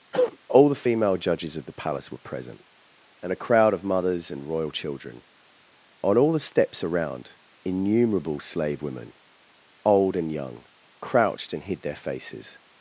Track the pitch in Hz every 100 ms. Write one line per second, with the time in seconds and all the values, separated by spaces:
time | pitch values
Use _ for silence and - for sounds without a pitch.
0 | _ - - - - 123 143 139 123 113
1 | 104 92 90 82 82 78 69 - 80 69
2 | - 64 - 67 62 53 _ _ _ _
3 | _ _ 90 92 - 117 110 95 98 92
4 | 90 87 82 69 71 80 78 - 80 69
5 | 64 60 _ _ _ _ _ _ _ _
6 | 92 107 147 160 - - - - 85 87
7 | 78 65 - - _ _ 95 92 98 113
8 | 117 98 78 73 - 87 76 71 73 64
9 | 57 - _ _ _ _ _ _ 107 101
10 | 95 92 80 76 67 60 _ _ _ _
11 | - 123 104 - - 80 85 87 73 73
12 | 78 67 - 53 55 - _ _